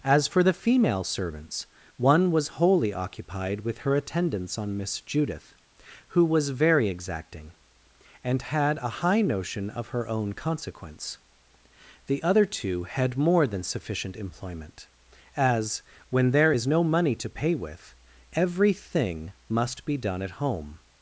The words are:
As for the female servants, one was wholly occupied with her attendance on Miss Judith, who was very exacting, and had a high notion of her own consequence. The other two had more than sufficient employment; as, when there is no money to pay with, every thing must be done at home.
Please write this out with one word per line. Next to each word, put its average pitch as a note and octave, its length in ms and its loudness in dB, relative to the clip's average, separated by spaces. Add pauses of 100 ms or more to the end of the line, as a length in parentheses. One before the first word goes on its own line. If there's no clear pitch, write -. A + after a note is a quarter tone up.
As C#3+ 240 4
for - 140 2
the F3+ 120 6
female F#3 500 2
servants, D#2 640 -6 (300)
one D#3 340 4
was D#3 280 0
wholly E3 340 4
occupied F#2+ 680 -6
with A2 180 -4
her C#3 160 2
attendance C#3 640 -2
on G2+ 200 -4
Miss G2 240 -6
Judith, A#2+ 520 -4 (560)
who E3+ 160 6
was D#3 240 2
very C#3 400 2
exacting, E2 640 -10 (720)
and B2+ 180 0
had D3+ 380 0
a A#2+ 220 -6
high G3 200 2
notion G2+ 480 -2
of - 200 -8
her A#2+ 180 -4
own A2 260 -2
consequence. - 840 -8 (880)
The C#3 160 -2
other G3 220 4
two F#2 400 -4
had B2+ 320 -2
more D#3+ 280 4
than G2+ 160 -4
sufficient G2 560 -6
employment; F2+ 680 -12 (500)
as, A#2+ 460 0 (260)
when B2+ 220 4
there D3+ 200 4
is B2 160 0
no D#3 200 2
money D#3+ 320 2
to - 140 -8
pay E3 260 -2
with, D#2+ 400 -10 (380)
every F#3 400 2
thing F#2 600 -4 (140)
must A#2 360 -2
be D3 140 -2
done F#2+ 240 -4
at F#2 160 -8
home. D#2+ 400 -4 (240)